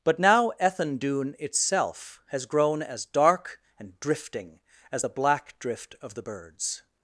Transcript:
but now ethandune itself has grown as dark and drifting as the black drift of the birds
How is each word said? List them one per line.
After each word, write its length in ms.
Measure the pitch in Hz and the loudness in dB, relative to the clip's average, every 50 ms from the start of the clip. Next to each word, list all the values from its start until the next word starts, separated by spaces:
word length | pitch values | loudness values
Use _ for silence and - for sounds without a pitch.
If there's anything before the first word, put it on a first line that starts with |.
| _ | _
but 160 | 160 160 165 | 0 0 4
now 320 | 180 196 214 240 240 226 - - | 6 6 6 6 4 0 0 0
ethandune 720 | 185 190 185 - 170 151 139 123 139 139 139 139 135 139 143 - | 0 0 2 0 -4 -4 -2 -2 -2 -2 -2 -2 -2 -4 -6 -8
itself 800 | 151 143 - - - - 190 185 131 87 - - - - - - _ | -10 -4 -2 -2 0 2 2 0 0 -2 -4 -12 -18 -18 -20 -20 _
has 180 | _ - 135 127 | _ -6 -6 -6
grown 360 | - 147 151 151 151 151 151 | 0 2 2 2 2 2 -2
as 240 | 151 - 131 107 - | -6 -8 -10 -12 -12
dark 540 | _ - 143 147 165 180 180 - - - _ _ _ _ | _ 2 6 6 6 6 4 -4 -16 -18 _ _ _ _
and 220 | _ 110 95 92 _ | _ -18 -18 -16 _
drifting 600 | - 143 156 147 - - - 113 95 82 80 _ _ _ _ _ _ - | -2 -2 -2 -2 -4 -10 -10 -10 -10 -10 -20 _ _ _ _ _ _ -8
as 140 | - 127 | -6 -4
the 80 | - 120 | -4 -4
black 500 | - 131 135 143 147 139 - - - _ | -2 0 2 2 2 2 -2 -14 -18 _
drift 360 | - 123 113 - - _ - _ | -6 -6 -6 -6 -10 _ -18 _
of 140 | - 117 104 | -16 -12 -12
the 80 | 120 | -12
birds 640 | 95 107 107 92 82 82 80 _ - - - - _ _ _ _ | -12 -10 -12 -12 -14 -18 _ _ -8 -8 -8 -10 _ _ _ _